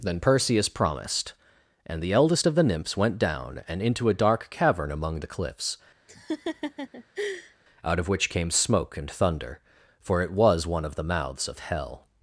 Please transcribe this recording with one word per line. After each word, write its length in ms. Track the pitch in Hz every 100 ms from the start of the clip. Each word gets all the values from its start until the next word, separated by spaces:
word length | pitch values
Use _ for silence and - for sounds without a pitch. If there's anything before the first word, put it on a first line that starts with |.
Then 160 | 90 87
Perseus 480 | 131 135 - 110 101
promised, 640 | - 92 71 - - - - _ _ _ _
and 160 | - 82
the 120 | 87
eldest 340 | 104 156 170 175
of 80 |
the 100 | 156
Nymphs 320 | 151 80 78 -
went 220 | 107 104
down, 440 | 92 71 62 69 -
and 140 | 87
into 260 | 113 120 117
a 60 |
dark 340 | 95 107 110 -
cavern 420 | - 160 82 73
among 300 | 73 80 80
the 60 | 73
cliffs, 500 | - 82 - - - - _ _ - - 302 339 302 294 - 269 247 - - 415 370 - _ _ _
out 140 | - 87
of 100 | 87
which 220 | 95 -
came 220 | - 85
smoke 440 | - - 104 - -
and 140 | 73
thunder, 500 | - 92 78 62 - _ _ _ _
for 220 | - 90
it 100 | 90
was 360 | 95 110 85 80
one 180 | 85 76
of 80 |
the 100 | 71
mouths 440 | 78 87 67 71 -
of 100 | -
hell. 480 | - 82 64 - _ _